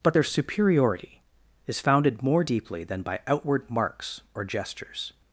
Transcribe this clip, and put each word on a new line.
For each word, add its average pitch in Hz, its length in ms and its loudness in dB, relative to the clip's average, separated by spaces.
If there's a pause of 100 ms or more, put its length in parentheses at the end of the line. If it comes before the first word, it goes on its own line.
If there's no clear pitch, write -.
But 135 120 2
their 156 100 4
superiority 147 960 0 (460)
is - 140 -6
founded 139 440 2
more 156 220 2
deeply 107 420 -2
than 95 180 -6
by 90 240 -4
outward 143 440 0
marks - 500 -4 (140)
or 104 100 -8
gestures. - 720 -8 (180)